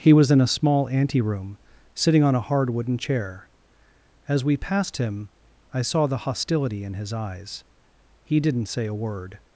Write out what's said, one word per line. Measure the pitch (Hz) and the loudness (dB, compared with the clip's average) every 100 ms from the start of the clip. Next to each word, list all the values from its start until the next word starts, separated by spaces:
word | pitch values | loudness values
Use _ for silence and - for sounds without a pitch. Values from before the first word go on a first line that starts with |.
He | 160 | 10
was | 151 139 | 8 8
in | 139 | 6
a | 127 | 4
small | - 151 143 127 | 2 2 2 0
anteroom, | 131 139 135 107 101 95 101 _ - _ | 0 0 0 -2 -4 -8 -16 _ -20 _
sitting | - 170 160 | -2 2 4
on | 143 | 4
a | 127 | 2
hard | 107 139 131 | 0 -2 0
wooden | 117 117 120 | -2 -4 -4
chair; | - 131 95 92 - _ _ _ _ _ _ _ - | -2 -4 -4 -12 -20 _ _ _ _ _ _ _ -4
as | 143 | -2
we | 135 143 | 0 -2
passed | - 196 190 - | -2 -4 -2 -4
him, | 117 101 104 _ _ _ _ | -6 -6 -12 _ _ _ _
I | 127 | -6
saw | 120 165 147 | -2 0 0
the | 131 | -2
hostility | - 123 - 160 135 104 | -4 -6 -2 -2 -2 -4
in | 101 | -8
his | 95 101 | -8 -8
eyes. | 113 107 92 92 - _ _ _ _ _ _ | -6 -8 -10 -14 -16 _ _ _ _ _ _
He | _ 156 | _ 0
didn't | 151 123 | 0 -2
say | 107 - 107 | -4 -6 -6
a | |
word. | 107 113 101 92 98 _ | -4 -6 -6 -10 -16 _